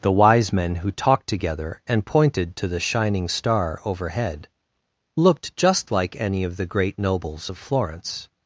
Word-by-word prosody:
The 100 - +2
wise 105 +2 +6
men 85 -3 -1
who 90 +4 -4
talked 130 +6 +2
together 80 -7 -4
and 110 -4 0
pointed 120 - +2
to 100 - -4
the 90 0 -3
shining 100 -1 0
star 90 -3 -1
overhead 90 -3 -5 0.7
looked 175 +2 +3
just 185 -4 +3
like 95 -4 0
any 95 -4 -2
of 90 -1 -6
the 95 - -4
great 95 +2 -1
nobles 90 -4 -3
of 95 - -10
Florence. 95 -5 -4
95 Hz, 165 wpm, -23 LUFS, 85-110 Hz, 0.7 s, wise